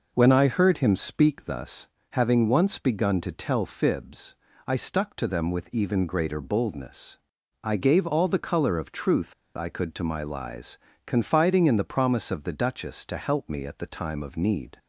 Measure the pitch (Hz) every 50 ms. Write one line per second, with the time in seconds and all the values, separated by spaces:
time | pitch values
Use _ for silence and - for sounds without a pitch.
0 | _ _ _ - 120 127 131 135 139 135 - - 180 190 180 - 135 113 95 -
1 | - - - - 151 151 143 - _ - 69 62 67 - - - - _ _ _
2 | _ _ - 127 120 110 123 120 117 107 120 151 185 196 - - _ 135 110 95
3 | 107 101 98 90 - 95 80 - - - 139 117 95 - - - - 135 90 67
4 | - 64 73 - - - - _ _ _ _ _ _ - 131 127 - - - 185
5 | 208 - _ - - 95 90 85 80 85 87 87 - - - 113 104 90 104 95
6 | 92 80 - 90 82 76 76 76 69 64 98 113 123 110 - 71 65 - - -
7 | - - - _ _ _ _ _ _ _ _ _ - 110 110 95 92 127 151 185
8 | 165 170 156 156 180 175 160 180 - - 180 165 147 113 87 82 76 - - -
9 | - 190 170 110 82 - - _ _ _ _ - 85 87 - - 92 82 - -
10 | 87 82 78 78 76 73 73 67 64 60 60 58 60 - - _ _ _ _ _
11 | _ - - 120 113 - - 156 160 185 170 190 175 151 120 101 95 _ - 135
12 | 131 127 123 117 - - - 78 71 87 78 - 120 127 - - - 71 - -
13 | - - - 82 - - 143 143 - - 80 71 67 71 - - - - - -
14 | 87 80 78 73 73 69 67 80 87 107 104 78 60 64 - _ _